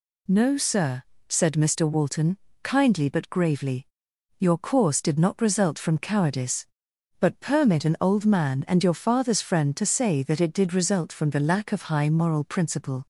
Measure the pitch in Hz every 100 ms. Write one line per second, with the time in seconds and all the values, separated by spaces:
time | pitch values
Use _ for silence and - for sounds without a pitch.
0 | _ _ - 190 254 277 - 214 147 127
1 | - - _ - 170 151 151 - 160 156
2 | 147 - 156 190 - _ - 269 277 175
3 | 143 165 - 180 170 143 135 127 - _
4 | _ _ _ _ 180 170 - 269 185 135
5 | - 151 175 - 226 196 185 - - 160
6 | - 208 160 135 127 - - _ _ _
7 | _ _ 175 - - 294 269 160 156 165
8 | 185 208 214 196 143 131 - 180 185 160
9 | - 247 254 208 - 170 143 143 208 -
10 | 233 143 135 156 170 196 190 185 170 196
11 | 160 - 151 143 147 190 - 208 - 156
12 | 147 160 170 156 143 - 160 147 - 131